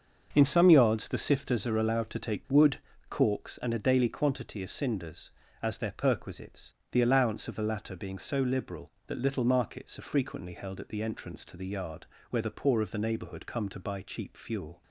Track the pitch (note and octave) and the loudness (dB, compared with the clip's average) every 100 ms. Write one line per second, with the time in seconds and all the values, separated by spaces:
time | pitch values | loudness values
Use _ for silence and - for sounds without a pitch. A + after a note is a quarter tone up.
0 | _ _ _ D3+ C#3 F3 F3+ D3+ A2+ A2 | _ _ _ 4 6 8 10 10 8 4
1 | - B2 - C#3 - A#2+ B2 A2 A2 A2+ | -2 -4 0 0 2 -2 0 2 2 0
2 | A2+ - - G#2 - C#3 D3+ - _ - | -2 -6 -4 -6 2 6 6 2 _ -20
3 | - - A#2+ G#2 - - B2 A2+ C3 C3 | -12 2 2 2 -6 -6 -2 0 2 4
4 | A#2+ - D3 C#3 A#2 G#2+ F#2 - C3+ G#2 | 2 2 0 0 -8 -6 -8 -4 -2 -2
5 | E2+ D#2+ - _ _ _ A2+ - G#2+ - | -4 -12 -18 _ _ _ -6 -4 -6 0
6 | C#3 A#2+ - F2+ - - - _ _ B2 | 0 0 -4 -10 -12 -16 -20 _ _ 2
7 | A#2+ C3+ A#2+ G2 - G#2+ G#2+ G#2+ - F#2 | 4 4 2 -2 -6 -4 -2 -4 -8 -8
8 | G2 F#2+ - C#3 C3 C3 - D#2 D2+ _ | -6 -8 -4 -2 0 -2 -4 -10 -10 _
9 | - - C3+ C3+ A#2+ B2+ A2+ - - - | -10 -2 -2 0 2 2 0 -8 -12 -12
10 | - D3 C3 - F2+ F2 G2 G2 - G#2+ | -2 -2 -2 -6 -8 -8 -8 -8 -6 -4
11 | A2 A2 F#2 D#2 - F2 F#2+ G2 F2 D#2+ | -4 -4 -8 -10 -12 -8 -6 -4 -6 -8
12 | - - _ A#2+ G#2 - C#3+ A#2 G#2 G#2+ | -14 -20 _ -4 -4 0 2 2 0 -2
13 | A2 A2 F2 E2 - A#2+ G#2 - G#2 G2 | -2 -2 -6 -10 -8 -4 -4 -6 -6 -6
14 | F#2+ - G2 - - A2 D#2 E2 _ | -8 -8 -10 -12 -6 -6 -6 -12 _